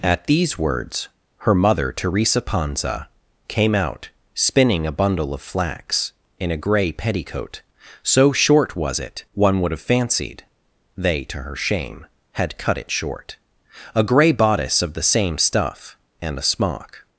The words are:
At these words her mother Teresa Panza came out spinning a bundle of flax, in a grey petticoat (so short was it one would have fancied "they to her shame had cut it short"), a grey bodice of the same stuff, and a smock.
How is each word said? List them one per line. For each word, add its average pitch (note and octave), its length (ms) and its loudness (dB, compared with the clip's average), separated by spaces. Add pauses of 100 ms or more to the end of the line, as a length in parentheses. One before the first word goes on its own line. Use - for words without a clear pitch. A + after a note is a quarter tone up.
At F2+ 220 0
these D#3 320 0
words C2 520 -4 (340)
her G#2+ 100 4
mother F2+ 380 2
Teresa G#2 500 -2
Panza C#2+ 680 -4 (380)
came G#2+ 280 2
out E2 340 -2 (240)
spinning G#2 520 2
a D#2 60 0
bundle D#2+ 420 0
of C#2 80 -8
flax, - 720 -4 (240)
in F2 120 -2
a E2 80 -2
grey G2 360 2
petticoat E2 680 -6 (400)
(so C#3 300 6
short D3 460 4
was C#2 200 -2
it - 360 -10
one G2 260 4
would E2+ 120 0
have D#2 100 -6
fancied A#2 600 -2 (520)
"they E2+ 300 0
to - 160 -10
her C#2 140 -10
shame C#2 500 -4 (260)
had F2 260 -4
cut E2 200 -2
it - 120 -12
short"), - 460 -6 (580)
a A2 100 2
grey D3 280 6
bodice G#2+ 500 2
of D#2 120 -4
the D#2+ 80 -6
same F2+ 360 0
stuff, - 600 -2 (240)
and D2+ 160 -4
a C2+ 60 -8
smock. - 640 -4 (120)